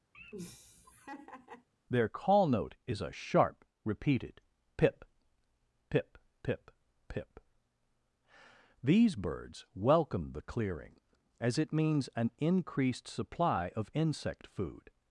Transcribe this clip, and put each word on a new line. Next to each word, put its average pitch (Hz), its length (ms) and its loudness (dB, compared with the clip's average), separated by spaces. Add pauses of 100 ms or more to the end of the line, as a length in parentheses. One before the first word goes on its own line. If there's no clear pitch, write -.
(1900)
Their 120 180 2
call 196 380 4
note 110 280 0 (120)
is 110 140 -6
a 67 120 -6
sharp, - 540 2 (200)
repeated 120 560 -2 (360)
pip! - 280 2 (840)
pip! - 300 -2 (240)
pip! - 300 -6 (340)
pip! - 340 -10 (1400)
These 190 320 6
birds 71 580 -8
welcome 107 600 2
the 76 100 -10
clearing, 87 540 -6 (420)
as 120 200 -2
it 156 140 -2
means 156 440 0
an 117 220 -2
increased 147 680 0
supply 117 720 -2
of 110 180 -6
insect 147 540 -2
food. - 420 -8 (200)